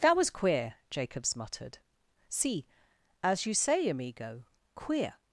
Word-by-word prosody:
"That 330 Hz, +3 st, +8 dB
was 365 Hz, -3 st, +5 dB
queer," 120 Hz, -, +1 dB
Jacobs 130 Hz, -2 st, -1 dB
muttered. 110 Hz, -3 st, -9 dB, 0.5 s
"Si. -, -, +1 dB, 0.6 s
As 185 Hz, +2 st, +3 dB
you 220 Hz, -, -1 dB
say, 305 Hz, -, +4 dB
amigo. 125 Hz, -3 st, -7 dB, 0.3 s
Queer." 305 Hz, -2 st, -2 dB
145 Hz, 125 wpm, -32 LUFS, -, 0.6 s, That